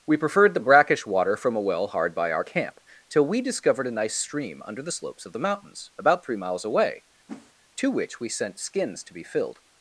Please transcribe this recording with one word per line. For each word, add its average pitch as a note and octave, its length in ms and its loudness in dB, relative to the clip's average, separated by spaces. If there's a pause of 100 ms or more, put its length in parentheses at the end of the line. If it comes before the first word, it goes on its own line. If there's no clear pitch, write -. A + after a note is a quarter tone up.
We D3+ 100 4
preferred F#3 380 4
the - 40 2
brackish C#3 460 6
water F#2+ 320 2
from A#2+ 180 -2
a G#2+ 60 0
well F#2+ 260 0
hard E2+ 280 -2
by E2+ 160 -2
our E2 120 0
camp - 380 -6 (300)
till D3 160 4
we A3 160 -2
discovered C3+ 440 0
a B2 60 -4
nice A2 240 -4
stream G#2+ 480 -8
under A2 180 -10
the E3 120 -8
slopes - 340 -10
of F#2 80 -16
the A2 60 -10
mountains, G3 600 -6
about E3+ 260 2
three A#2+ 120 -4
miles F#2 300 -4
away, D#3+ 380 0 (720)
to C#4 140 0
which B2 280 -4
we A2+ 120 -8
sent - 280 -6
skins - 460 -6
to - 100 -20
be E2+ 100 -14
filled. G2 380 -4 (180)